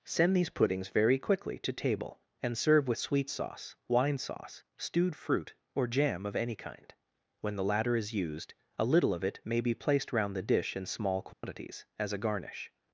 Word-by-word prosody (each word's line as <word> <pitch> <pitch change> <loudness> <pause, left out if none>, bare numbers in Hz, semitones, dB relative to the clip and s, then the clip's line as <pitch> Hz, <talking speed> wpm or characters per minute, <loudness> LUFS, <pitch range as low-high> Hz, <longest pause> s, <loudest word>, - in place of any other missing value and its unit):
Send 175 +3 +3
these 180 -2 +3
puddings 95 0 +1
very 120 +5 +5
quickly 195 +7 -1
to - - -2
table, - - -3 0.2
and 120 -1 -2
serve 155 +1 +6
with 120 -2 +1
sweet 140 +2 0
sauce, - - -6
wine 130 +4 +3
sauce, - - -8
stewed 175 0 +1
fruit, - - -2 0.2
or 130 -2 +2
jam 120 -6 +1
of 100 - -4
any 115 -1 -1
kind: - - -13 0.5
when 105 -1 -3
the 95 0 -1
latter 110 +3 +2
is 110 0 -4
used, 80 -6 -4 0.2
a 110 - +2
little 160 - +5
of 85 0 -4
it 95 - -2
may 115 +1 0
be 120 0 +1
placed 140 +1 0
round 100 -4 +1
the 95 - -2
dish - - +1
in 95 -1 -5
small 95 -2 -1
quantities, - - -11
as 105 -1 -2
a - - -2
garnish. 105 -3 -4
115 Hz, 195 wpm, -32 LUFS, 100-140 Hz, 0.5 s, serve